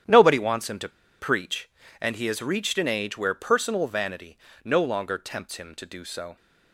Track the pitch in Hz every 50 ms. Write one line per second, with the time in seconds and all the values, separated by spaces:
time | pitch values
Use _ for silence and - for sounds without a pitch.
0 | _ - 202 240 208 - 151 123 104 110 117 117 - - 107 98 - - _ _
1 | _ _ _ _ - - 127 98 90 - - - - _ _ _ - - - -
2 | - 117 113 107 117 110 110 - 120 135 185 220 208 - - 190 180 131 110 107
3 | 104 104 - - 104 95 92 - - - 233 240 - - 220 190 165 123 104 104
4 | 101 95 92 87 87 82 80 _ - - - - _ 110 135 175 170 131 110 98
5 | 98 90 95 92 _ - - 107 95 - - - 87 82 82 - 92 85 - 90
6 | 87 - - - 87 87 87 _ _ _ _ _ _ _